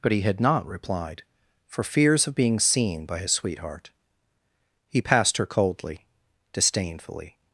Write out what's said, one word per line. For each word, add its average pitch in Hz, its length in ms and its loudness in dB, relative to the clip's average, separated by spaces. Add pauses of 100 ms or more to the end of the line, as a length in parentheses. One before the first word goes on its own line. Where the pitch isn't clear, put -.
But 110 100 2
he 104 100 2
had 98 180 0
not 127 260 2
replied; 85 580 -8 (440)
for - 160 -6
fears 151 440 4
of 139 80 -8
being 117 240 2
seen 92 460 0
by 85 140 -6
his 95 120 -4
sweetheart 78 600 -6 (1000)
he 127 100 2
passed - 380 4
her 104 80 0
coldly, 90 600 -2 (460)
disdainfully. 82 880 -4 (160)